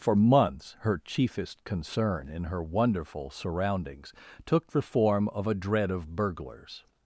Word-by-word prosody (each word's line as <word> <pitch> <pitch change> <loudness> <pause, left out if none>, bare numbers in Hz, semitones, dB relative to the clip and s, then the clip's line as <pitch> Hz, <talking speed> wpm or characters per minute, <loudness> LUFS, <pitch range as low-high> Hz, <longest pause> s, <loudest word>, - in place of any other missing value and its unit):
For - - +3
months 110 - +5
her - - 0
chiefest - - -3
concern 90 - -2
in 85 +4 -7
her 85 +1 -5
wonderful 95 0 -1
surroundings 90 -6 -4 0.3
took 165 +1 +2
the 145 - +2
form 105 -5 +3
of 100 -2 -5
a 110 - +2
dread 100 0 0
of 85 -3 -6
burglars. 85 -11 -5
95 Hz, 145 wpm, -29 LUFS, 85-110 Hz, 0.3 s, months